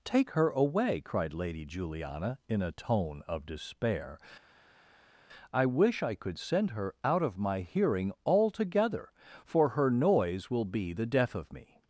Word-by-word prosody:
"Take 260 +1 +2
her 160 0 +4
away," 145 - +2
cried 80 -2 -3
Lady 85 -1 -5
Juliana 80 - -6
in 110 -3 0
a 85 - -3
tone 80 -7 -2
of 80 -3 -6
despair; 80 -1 -4 1.3
"I 130 0 +3
wish 185 - +3
I 115 - -1
could 90 -3 -8
send 195 +4 0
her 95 -3 -5
out 170 +3 +3
of 120 -12 -2
my 100 -1 -1
hearing 95 - 0
altogether, 210 +3 +2 0.3
for 155 -3 +4
her 140 -2 +2
noise 120 - +3
will 120 -2 0
be 95 -3 -4
the 115 +6 -3
death 125 0 +2
of 90 -9 -8
me." - - -18
115 Hz, 155 wpm, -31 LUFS, -, 1.3 s, her